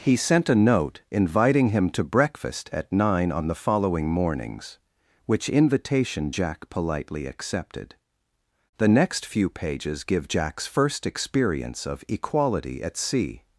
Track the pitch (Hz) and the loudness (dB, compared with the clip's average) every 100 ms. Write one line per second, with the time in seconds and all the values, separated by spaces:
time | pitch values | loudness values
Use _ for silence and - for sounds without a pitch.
0 | - 123 - 170 165 113 110 107 71 - | 4 2 4 2 4 4 6 4 2 -8
1 | _ 104 92 92 123 143 123 104 90 - | _ 0 2 4 4 4 2 2 0 0
2 | 78 117 147 - 62 - - 80 - 98 | 0 2 2 -2 -10 -10 -8 -8 -2 0
3 | 104 90 87 78 80 82 - 107 98 85 | 2 2 0 -2 -4 -4 -2 0 0 0
4 | 78 85 87 71 57 53 - - _ _ | 0 0 0 -2 -8 -12 -16 -20 _ _
5 | _ _ - 110 - 143 156 135 - 135 | _ _ -4 -2 0 4 4 2 0 -2
6 | 123 - 76 82 85 78 - 92 85 76 | 0 -2 -4 -2 -4 -4 -8 -4 -4 -4
7 | - 78 65 - - 98 - - - - | -6 -8 -8 -10 -8 -8 -8 -14 -16 -20
8 | _ _ _ _ _ _ _ - 107 113 | _ _ _ _ _ _ _ 2 6 6
9 | 185 - - 110 92 - 80 69 78 76 | 4 -2 -6 -2 -2 -2 -6 -6 -6 -6
10 | - 90 69 90 78 - - - 143 - | -2 -2 0 -2 -2 -6 -4 0 0 -2
11 | 160 - - 135 117 73 60 62 69 71 | -6 -6 -2 0 0 -2 -6 -8 -8 -8
12 | - 110 - 151 143 92 65 64 85 - | -6 -6 -2 0 0 -2 -4 -8 -8 -6
13 | - 131 73 - _ | -4 -2 -2 -8 _